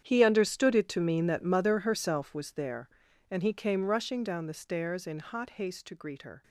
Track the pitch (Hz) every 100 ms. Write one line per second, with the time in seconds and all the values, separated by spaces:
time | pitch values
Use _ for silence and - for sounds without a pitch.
0 | - 247 220 220 208 - 262 226 185 185
1 | 170 165 170 160 175 185 196 214 220 214
2 | - 151 139 147 143 - 139 117 127 _
3 | _ _ _ 185 202 208 214 196 190 220
4 | - 247 214 175 160 156 - 170 165 180
5 | 170 156 - 233 240 - 185 180 - 170
6 | 151 139 131 95 _